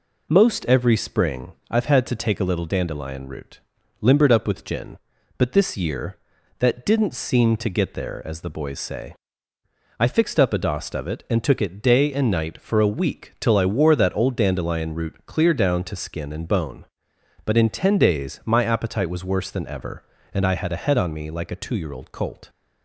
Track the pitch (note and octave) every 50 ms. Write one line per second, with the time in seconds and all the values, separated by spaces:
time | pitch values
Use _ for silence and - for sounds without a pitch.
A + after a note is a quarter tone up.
0 | _ _ _ _ _ _ D3+ F#3 A3 A#3+ - - - - B2+ B2+ A#2+ B2 A2+ G#2
1 | - - _ G#2+ F#2 D2+ C2+ B1+ B1+ E2+ - _ _ _ - A#2+ - - D3 C3
2 | A#2+ - B2 - - A#2 G2+ - G2 F2+ F2+ E2 E2+ E2 G2 F#2 F2+ E2 D#2 D2
3 | C#2 C2+ C2+ C2+ C2+ C2+ C2 G1+ - _ - _ _ _ _ _ _ _ _ _
4 | A2 A#2 C#3 C#3+ D3 C3 A#2+ A2 - G#2+ F#2+ - - - D#2+ C2 G#1+ G#1 A1+ -
5 | _ _ _ _ _ _ _ _ B2+ B2 - G3 F#3+ - - G#2+ F2+ D#2 C#2+ A#1+
6 | C2+ F#2 - _ _ _ _ _ _ _ _ _ - B2+ - - - - A3 G#3+
7 | A3 F3+ - - - - - B2 A#2+ A2+ A2+ - - A2 F2+ G#2+ G2 - - D#2+
8 | C2+ A#1 G1+ A1 - - D#2+ E2 - E2+ D2+ D#2+ D2 C#2 C#2 - - - C#2+ A#1+
9 | A1+ - - _ _ _ _ _ _ _ _ _ _ _ _ _ _ _ _ _
10 | A2+ B2+ - A#3 A3 - - - C#3 - - F#2 F#2 F2 D2+ D2+ - - - C#2+
11 | C2+ D#2 G#2+ - - _ A2+ A2+ - - C3 - A2 E2+ F2 G#2 - B2 A#2+ C3
12 | C#3+ D3 C3+ C#3 C#3 A#2 F#2+ E2 D#2+ D#2+ - - _ - A2+ G#2+ G#2+ G#2 G#2 C#3
13 | F#3 D#3+ - _ - - _ _ - B2 G#2+ G2+ F#2 F#2+ G2+ B2+ D3+ D#3+ D#3 B2
14 | G2+ F2+ - F#2+ A#2 C3+ B2 A#2 A2 F#2+ F#2 F2 E2+ E2+ E2+ E2 D#2+ D#2+ D#2 E2
15 | E2 D#2+ - _ _ - - D#3 D#3+ E3+ D#3+ A#2+ G#2 F2+ F2+ F2 F2+ - G2+ -
16 | - - - - D2 C#2+ D2+ D#2 E2+ E2+ G#2 F#2 E2 C2+ A#1 - - _ _ _
17 | _ _ _ _ _ _ _ - _ - A2 A#2 A2+ A2 - - - G3 G#3 F#3
18 | C3+ G2 E2 C#2+ C#2 C#2 - - - A2 A2+ A#2+ A2 G#2+ A#2 - - A2 - A2+
19 | F#2+ E2 F2+ F2 F2+ F#2 F#2+ F#2+ F#2 - - G2 D#2 C2 C#2+ C2+ - - - -
20 | _ _ _ _ _ _ - G2+ F#2+ F#2 F#2+ - - F2 E2+ E2 - - C#3+ B2
21 | F#2 E2+ D#2 D#2 D2+ D#2 D#2+ E2+ E2+ - F2+ - - - B2+ G2 D#2+ D2 C#2 B1+
22 | - - - - G2+ D2+ - - - - _ _ _ _ _ _